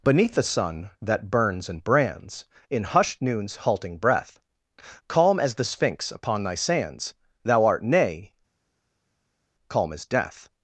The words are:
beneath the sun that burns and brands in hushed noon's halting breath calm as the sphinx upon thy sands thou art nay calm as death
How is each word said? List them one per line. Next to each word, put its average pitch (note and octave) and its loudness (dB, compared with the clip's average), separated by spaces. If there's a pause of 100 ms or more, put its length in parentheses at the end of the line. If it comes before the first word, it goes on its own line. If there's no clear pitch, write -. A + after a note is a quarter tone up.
beneath E3 4
the - 2
sun F2 -4 (100)
that G#2+ -4
burns G2+ 0
and E2+ -10
brands G#2+ -2 (260)
in A2 -2
hushed - 2
noon's A2+ -2
halting F#2 -4
breath A2+ 0 (680)
calm F#3 4
as C3 0
the A#2+ -4
sphinx - -2
upon G#2 -4
thy F#2 -4
sands F#2 -4 (300)
thou A2+ 4
art G2 2
nay G#2+ 0 (1300)
calm E2+ 0
as D#2 -12
death - -4 (160)